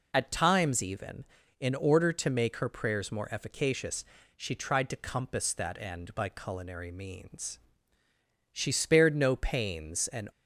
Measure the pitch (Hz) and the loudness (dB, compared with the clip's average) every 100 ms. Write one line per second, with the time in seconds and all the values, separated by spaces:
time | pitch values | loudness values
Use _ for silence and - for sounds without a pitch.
0 | _ 135 - - 170 190 160 127 92 95 | _ 0 0 2 4 6 4 0 -2 -6
1 | 92 95 - _ _ _ 131 135 147 156 | -8 -12 -14 _ _ _ -4 0 6 6
2 | 170 160 151 127 117 - 127 - 113 104 | 4 0 0 2 0 0 -4 -2 -2 -2
3 | 98 104 104 110 - - 139 131 82 - | -2 -6 -6 -8 -8 -2 0 0 -4 -8
4 | - - _ _ - 131 - 135 131 - | -10 -20 _ _ -8 -6 0 0 0 -6
5 | - 127 131 110 - - 87 90 104 87 | -4 -4 -2 -2 -2 -2 -4 -6 -8 -8
6 | 87 113 101 - - 92 92 87 87 90 | -8 -4 -4 -4 -6 -6 -8 -8 -8 -8
7 | 98 92 - - - - _ _ _ _ | -10 -12 -14 -10 -10 -10 _ _ _ _
8 | _ _ _ _ _ - 151 - - 160 | _ _ _ _ _ -4 -2 0 6 8
9 | 160 147 135 127 - 135 104 82 78 82 | 8 6 2 4 0 0 -2 -4 -6 -4
10 | - 123 101 _ | -2 -4 -8 _